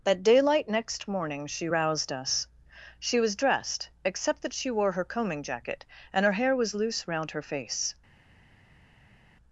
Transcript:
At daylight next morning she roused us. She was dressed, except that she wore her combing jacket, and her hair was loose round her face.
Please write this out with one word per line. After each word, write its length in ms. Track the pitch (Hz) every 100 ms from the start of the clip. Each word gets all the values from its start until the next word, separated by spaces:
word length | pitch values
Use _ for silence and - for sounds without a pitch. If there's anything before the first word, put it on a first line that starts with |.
At 200 | - 190
daylight 440 | 196 254 285 302 214
next 400 | 214 226 - -
morning 380 | 196 156 143
she 240 | 147 - 165
roused 460 | 165 156 151 -
us. 340 | 135 131 - - - - - - -
She 180 | - 240
was 160 | 226
dressed, 540 | 202 269 151 - - - _
except 380 | - - - 302
that 100 | 285
she 180 | - 262
wore 220 | 220 202
her 100 | 180
combing 400 | 175 233 220 160
jacket, 420 | 185 123 - - - - -
and 120 | 190
her 140 | 208 196
hair 160 | 254
was 180 | 269 220
loose 360 | 208 220 220 -
round 240 | 160 156
her 100 | 156
face. 540 | - 143 113 - - - - - _ - - - _ - - - - - - - _